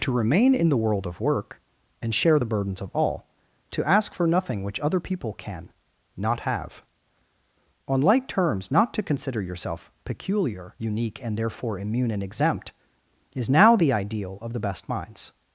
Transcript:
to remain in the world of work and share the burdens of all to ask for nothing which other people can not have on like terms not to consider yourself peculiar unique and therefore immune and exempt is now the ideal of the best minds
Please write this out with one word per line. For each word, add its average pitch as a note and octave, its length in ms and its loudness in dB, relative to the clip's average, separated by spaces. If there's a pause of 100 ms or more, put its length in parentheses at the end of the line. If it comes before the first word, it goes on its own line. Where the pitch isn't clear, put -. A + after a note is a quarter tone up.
to C#3 100 -2
remain D3 440 4
in E3 140 2
the C3 120 4
world G#2 240 0
of F2 160 -6
work A#2 400 -2 (400)
and A2+ 120 -2
share D#3 260 4
the C3 80 2
burdens G2+ 360 -2
of G2 120 -8
all A#2+ 340 -2 (440)
to - 120 -2
ask G3+ 300 2
for F3 140 0
nothing E3 360 0
which G2+ 160 -4
other E3+ 220 0
people F3 320 -6
can E2+ 400 -10 (420)
not A2 260 0
have - 420 -6 (1040)
on C3+ 140 2
like A#3+ 260 4
terms C#3+ 420 -2
not G3 240 4
to G#3+ 80 -2
consider C3+ 380 -2
yourself F2 500 -6 (140)
peculiar A#2 760 -4
unique A2 460 -2
and G#2+ 140 -2
therefore A2 420 -2
immune A2+ 300 0
and G#2 120 -2
exempt G2+ 520 -2 (600)
is A#2+ 140 -2
now F3+ 260 8
the E3 200 4
ideal G2+ 480 -2
of A2+ 100 -8
the A2 140 -4
best G2 240 -4
minds - 420 -6 (240)